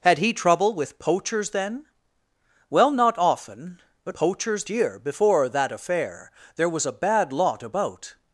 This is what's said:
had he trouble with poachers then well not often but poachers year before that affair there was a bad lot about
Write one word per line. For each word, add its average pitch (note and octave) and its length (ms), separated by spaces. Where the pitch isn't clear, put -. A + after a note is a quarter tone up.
had F3 160
he G#3 160
trouble F3+ 400
with D3+ 260
poachers G3+ 520
then G#3 340
well G#3+ 220
not A#3+ 260
often D#3+ 640
but - 140
poachers G3 540
year F3 300
before C#3+ 500
that C3+ 240
affair G#2 580
there E3 120
was D#3+ 180
a C3 60
bad F#3+ 400
lot C#3 300
about A#2 520